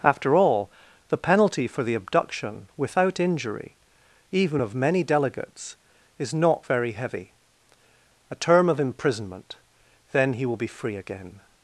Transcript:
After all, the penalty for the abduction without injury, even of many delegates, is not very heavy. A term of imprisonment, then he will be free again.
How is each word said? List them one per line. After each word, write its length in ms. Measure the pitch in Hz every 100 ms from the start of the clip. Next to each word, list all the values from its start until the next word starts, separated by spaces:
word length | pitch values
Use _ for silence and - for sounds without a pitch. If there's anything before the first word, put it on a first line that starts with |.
After 320 | 151 139 139
all, 340 | 160 190 107 98 - - _ _
the 80 | 151
penalty 500 | 160 196 208 - 123
for 160 | -
the 100 | 117
abduction 720 | 113 95 165 - - 110 104 101 -
without 420 | 135 - 185 185
injury, 540 | 180 165 120 104 - _ _ _ _ _ _
even 300 | 190 185 147
of 140 | 113
many 300 | 123 135 185
delegates, 720 | 165 147 135 - - - - - _ _ _ _
is 160 | 123
not 340 | 156 170 -
very 300 | - 127 120
heavy. 400 | 104 123 98 - _ _ _ _ _ _ _ _ _ _
A 40 |
term 340 | - - 170 180
of 120 | 143
imprisonment, 760 | 135 120 143 110 101 92 - - _ _ _ _ _
then 200 | 143 135
he 120 | 120
will 120 | 127 110
be 100 | 113
free 300 | - 120 101
again. 440 | - 98 95 101 _ _